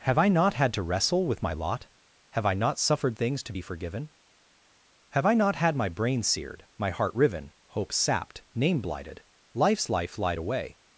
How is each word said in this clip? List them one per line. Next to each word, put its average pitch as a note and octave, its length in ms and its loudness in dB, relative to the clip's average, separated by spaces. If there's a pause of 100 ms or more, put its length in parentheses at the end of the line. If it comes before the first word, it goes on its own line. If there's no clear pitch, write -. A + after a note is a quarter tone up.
Have B2+ 120 4
I F3+ 120 4
not F#3 260 4
had C3+ 180 2
to G#2+ 80 -2
wrestle G2 460 0
with A#2+ 160 -2
my E2 100 -2
lot? D#2+ 320 -4 (460)
Have A2 120 -2
I G2 120 2
not A2+ 240 0
suffered C3+ 360 0
things C3 280 -2
to - 100 -10
be F#2 100 -6
forgiven? F2+ 500 -8 (1000)
Have C#3+ 160 2
I A3+ 80 6
not G3+ 220 4
had D#3+ 180 2
my A2+ 140 2
brain A2+ 340 0
seared, - 440 -4 (100)
my G2 140 -2
heart F#2+ 260 0
riven, F#2 340 2 (220)
Hopes - 240 -4
sapped, - 580 -2
name C#3 280 0
blighted, D2+ 420 -8 (300)
Life's F3 340 2
life F2 300 -2
lied F2 200 -2
away? E2+ 420 -6 (200)